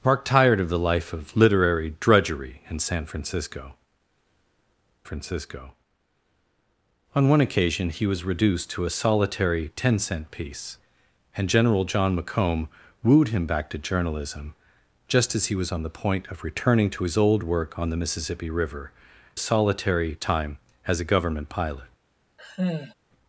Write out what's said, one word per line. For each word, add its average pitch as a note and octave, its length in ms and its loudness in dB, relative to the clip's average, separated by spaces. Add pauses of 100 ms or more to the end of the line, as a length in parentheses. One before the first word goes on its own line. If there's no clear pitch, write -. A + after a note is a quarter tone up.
Mark C3+ 220 2
tired C3 340 6
of F2+ 100 -2
the F2 100 0
life E2+ 340 0
of D#2+ 240 -8
literary F2+ 600 4
drudgery C#2+ 600 2 (100)
in D#2 80 -6
San D#2+ 260 -4
Francisco C#2+ 720 -10 (1300)
Francisco D2 720 -10 (1400)
on C#3 160 4
one D3 120 6
occasion F2+ 480 2
he G#2 180 -2
was F#2 160 -2
reduced F2+ 480 0
to F2+ 140 -4
a E2+ 60 -4
solitary G2 840 0
ten A#2 240 0
cent D#2 320 -6
piece; - 460 -12 (600)
and G2 120 -2
General A2+ 340 4
John F#2+ 340 0
McComb E2 520 -2 (340)
wooed C3+ 260 6
him G2 160 0
back D#2 260 -4
to - 80 -8
journalism D2+ 760 -4 (540)
just - 260 0
as G#2+ 120 -2
he G#2+ 80 -2
was F#2 180 -4
on E2 100 -4
the D#2+ 60 -6
point F#2+ 400 -2
of F#2 140 -12
returning G#2 480 2
to - 120 -6
his F2 140 -2
old G#2+ 260 4
work E2 360 -4
on E2+ 100 -2
the E2 80 -2
Mississippi E2 540 -6
River, D2+ 420 -4 (440)
solitary G2 840 0
time D#2 380 -2 (280)
as F2+ 140 -2
a F2 60 -4
Government D#2+ 420 0
pilot. D#2 400 -6 (1400)